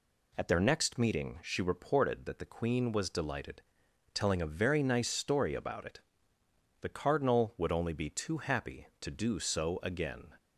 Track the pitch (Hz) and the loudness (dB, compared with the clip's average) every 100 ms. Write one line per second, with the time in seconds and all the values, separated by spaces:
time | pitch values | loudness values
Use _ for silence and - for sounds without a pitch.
0 | _ _ _ - 92 87 104 156 - - | _ _ _ -8 2 4 4 2 0 2
1 | 117 80 67 62 - - 90 90 - 139 | 0 2 -4 -8 -6 -2 0 -2 0 2
2 | 92 60 65 - 87 - 117 123 123 107 | 2 0 -8 -10 -12 -4 0 0 0 0
3 | 90 - 76 71 - - _ _ _ _ | 0 -2 -2 -6 -8 -14 _ _ _ _
4 | _ - 104 95 80 80 117 151 135 123 | _ 0 2 2 0 2 2 4 4 2
5 | 117 - - 143 95 67 - 110 92 - | 0 -2 0 0 2 -2 -6 -8 -12 -16
6 | _ _ _ _ _ _ _ _ - - | _ _ _ _ _ _ _ _ -10 -2
7 | 139 151 135 120 110 - 82 85 85 80 | 2 2 4 4 2 0 2 2 0 -2
8 | 76 - - 160 - 123 - - - _ | -4 -4 -4 -4 -2 -2 -2 -12 -18 _
9 | - 71 113 92 - - 80 90 - 87 | -10 -2 -2 0 -2 0 0 -2 -4 -4
10 | 76 58 - - _ | -4 -6 -16 -20 _